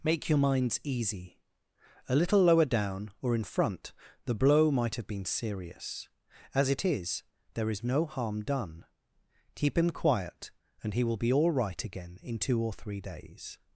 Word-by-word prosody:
"Make 160 0 0
your 150 -2 +5
minds 135 -4 +2
easy. 110 -10 -3 0.7
A 125 - +2
little 175 +7 +5
lower 165 -3 +7
down, 105 -5 -2
or 120 -2 +1
in 115 - -1
front, 95 - -2 0.3
the 120 - 0
blow 145 +7 +5
might 120 -5 0
have 115 - -6
been 100 -1 -6
serious. 95 -3 -4 0.5
As 135 0 +3
it 140 - -1
is, 105 - -1 0.3
there 110 -1 -2
is 110 0 -4
no 140 +7 +1
harm 110 -7 -4
done. 100 - -4 0.7
Keep 145 +2 -1
him 170 0 +4
quiet, 120 - -1 0.3
and 105 -1 -5
he 125 - +2
will 115 -1 0
be 115 +3 +1
all 150 +6 +4
right 115 - -1
again 90 -4 -10
in 115 -2 -6
two 115 +4 +1
or 115 -1 -2
three 100 -1 -8
days." 95 - -12
120 Hz, 175 wpm, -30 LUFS, 105-140 Hz, 0.7 s, lower